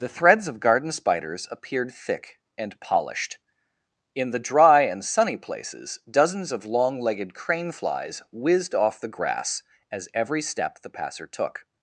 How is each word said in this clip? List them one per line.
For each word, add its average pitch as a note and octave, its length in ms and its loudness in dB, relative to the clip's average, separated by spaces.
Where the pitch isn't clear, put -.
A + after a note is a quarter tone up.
The B2 80 -8
threads F#3+ 380 4
of A#2 120 -8
garden B2+ 320 4
spiders E2+ 600 -2
appeared B2+ 400 -4
thick - 480 -8
and G#2 220 -10
polished. - 580 -4
In B2+ 160 -4
the A#2+ 80 -4
dry D3 420 8
and G2 240 -2
sunny G#3 320 0
places, - 640 -10
dozens E3+ 420 2
of G#2+ 140 -6
long B2 340 0
legged G2+ 360 -4
crane E3+ 360 -4
flies D2+ 640 -6
whizzed E3 440 0
off G#2+ 260 0
the A2+ 80 -8
grass C#2 520 -4
as F#2+ 240 -8
every B2 260 -2
step - 420 -6
the - 60 -14
passer D#2+ 380 -10
took. - 400 -8